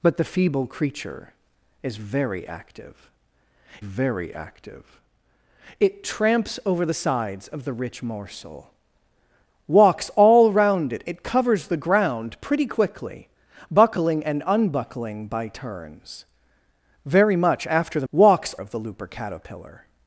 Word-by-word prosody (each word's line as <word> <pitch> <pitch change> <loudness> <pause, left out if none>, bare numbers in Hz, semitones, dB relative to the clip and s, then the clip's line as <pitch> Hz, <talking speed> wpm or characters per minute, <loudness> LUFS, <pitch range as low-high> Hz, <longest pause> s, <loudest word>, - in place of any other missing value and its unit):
But 170 - +3
the 165 - +1
feeble 160 -8 -1
creature 145 +1 -8 0.5
is 125 -5 -7
very 105 -3 -5
active - - -17 0.7
very 105 +6 -5
active: - - -17 0.8
it 400 -1 +1
tramps 225 - -1
over 180 -3 0
the 165 - -2
sides 105 -10 -4
of 145 -4 -12
the 140 - -5
rich 125 +1 -8
morsel, 105 -4 -12 1.0
walks 190 +2 +5
all 225 +1 +8
round 195 - +2
it. - - -7
It 175 0 -9
covers 240 -7 0
the 170 - -2
ground 160 - -1
pretty 290 0 -1
quickly, 220 -4 -4 0.4
buckling 170 -8 +3
and 145 -1 -3
unbuckling 125 - -3
by 115 +1 -6
turns, 85 - -14 0.8
very 195 +6 +4
much 175 0 +1
after 160 -1 -1
the 135 - -5
walks 195 -5 +5
of 100 +2 -12
the 115 - -7
looper 110 -3 -11
caterpillar. - - -14
155 Hz, 125 wpm, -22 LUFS, -, 1.0 s, all